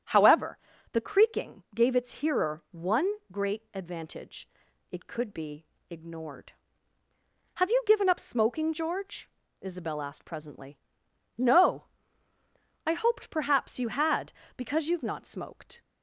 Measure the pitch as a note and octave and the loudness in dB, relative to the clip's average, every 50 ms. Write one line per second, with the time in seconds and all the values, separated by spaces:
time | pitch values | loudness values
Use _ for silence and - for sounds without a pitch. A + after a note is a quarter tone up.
0 | _ - - G#3 G3 A3+ D#4 C4 D3+ - D2+ _ _ _ _ _ _ _ - A#3 | _ 4 4 8 8 8 8 6 2 -10 -10 _ _ _ _ _ _ _ -4 -4
1 | A3+ - - F#4+ A4 A4+ - G3 - - - - - _ - A3 A#3 C4 A#3+ B3+ | -4 0 4 4 4 4 4 -6 -6 -6 -12 -20 -20 _ 2 2 2 4 4 0
2 | B3 - - - - D#4+ D4 A3+ E3+ D3+ D#3 D#3+ _ _ - E3+ E3 F3+ G#3 C4 | -2 -2 -6 -4 -2 0 0 0 0 -2 -2 -8 _ _ -14 -6 -2 0 0 2
3 | F4 G4 G#4 G#4+ _ _ F3+ G3+ G3 G3+ G3+ A3 _ _ - G3 F3+ D#3+ F3 E3 | 0 0 -2 -4 _ _ -4 -2 -2 -2 -2 -4 _ _ -10 -10 -8 -6 -8 -8
4 | D#3+ D#3+ - C#3 C3 - - - - _ _ _ _ _ _ _ _ _ - F3 | -8 -8 -10 -12 -12 -12 -14 -16 -16 _ _ _ _ _ _ _ _ _ -12 -12
5 | - - - A3+ B3 G#3 - - D#3+ D3+ D3 D3+ _ _ _ _ _ _ E3+ D#3+ | -10 -8 -4 -4 -4 -4 -6 -8 -8 -6 -8 -12 _ _ _ _ _ _ -14 -12
6 | D#3+ E3+ E3 E3 D#3+ D#3 C#3 - - - _ _ _ _ _ _ _ _ _ _ | -10 -10 -10 -8 -8 -10 -10 -12 -16 -20 _ _ _ _ _ _ _ _ _ _
7 | _ _ _ _ _ _ _ _ _ _ _ - F#4 F4 A4 C5+ A#4+ - A4 G4+ | _ _ _ _ _ _ _ _ _ _ _ -2 0 2 2 0 4 4 4 4
8 | G4+ F#4 F4 - - - - A#3+ G#3+ A3+ - D#4+ D#4 D#4+ D#4 - E4 D#4+ F4 G4 | 6 2 2 0 -4 -4 0 2 2 2 2 0 -2 -2 -2 -2 -2 -2 -2 -4
9 | G4 - - - - _ _ _ _ _ _ _ - F#3+ F3 F3+ D#3+ D#3+ D#3 D3+ | -6 -8 -12 -16 -16 _ _ _ _ _ _ _ -10 -8 -8 -6 -6 -4 -4 -4
10 | C#3+ C#3+ D3+ - _ - E3+ D#3 D#3 D3+ - - C3+ C#3 D3 _ _ _ _ _ | -4 -6 -8 -12 _ -8 -8 -8 -8 -10 -12 -14 -16 -16 -16 _ _ _ _ _
11 | _ _ _ _ _ _ _ - B3+ A#3 C4 F4 F#4 A#3 C#3 D3+ _ _ _ _ | _ _ _ _ _ _ _ 0 2 6 6 6 6 6 2 -4 _ _ _ _
12 | _ _ _ _ _ _ _ _ _ _ _ _ _ _ _ _ _ D#4 E4+ D#4+ | _ _ _ _ _ _ _ _ _ _ _ _ _ _ _ _ _ -2 -2 2
13 | - A#4 A#4 - - - - D#4 C4 B3+ C#4+ C4 - - - - B3 A3+ F#3+ B3+ | 2 0 0 0 -8 -4 -4 -4 0 2 0 0 0 -4 -4 -4 -4 -4 -2 -2
14 | D4+ D#4+ C#4 D#3 C#3+ - _ - - - _ - C#3+ - C#4 D#4+ - B3 F4 E4+ | 0 0 0 -2 -4 -8 _ -20 -20 -20 _ -12 -8 -2 -2 -2 0 0 -2 -2
15 | C4 G#3 D#3 - - - - F#3+ D3+ - - _ - _ - - _ _ _ _ | -2 -4 -6 -4 -6 -6 -6 -6 -8 -8 -12 _ -16 _ -16 -18 _ _ _ _